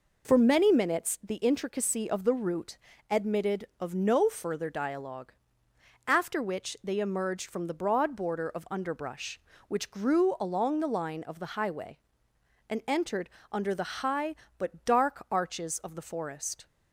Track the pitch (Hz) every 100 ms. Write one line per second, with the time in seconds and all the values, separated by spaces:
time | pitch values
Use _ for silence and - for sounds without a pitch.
0 | _ _ - 254 233 302 415 294 180 165
1 | - - 196 214 220 285 254 - - 226
2 | 220 202 190 254 190 170 - - - -
3 | _ 214 208 208 202 202 - _ 180 185
4 | 202 254 427 - 170 156 160 151 143 139
5 | 135 131 127 _ _ _ _ _ - _
6 | - 302 262 339 208 185 - - 190 196
7 | 202 190 185 190 - 185 170 160 196 233
8 | 302 220 175 165 160 175 - 190 180 151
9 | 139 131 - - _ - _ 202 - 196
10 | 220 320 370 - 185 180 247 302 311 208
11 | 160 156 - 165 175 - 214 151 - 143
12 | _ _ _ _ _ _ _ 220 - 302
13 | 339 196 175 - - 202 202 185 180 -
14 | 269 277 302 311 - _ 180 170 - 240
15 | 277 - - 190 180 - 165 - 180 165
16 | - 170 151 143 - - - _ _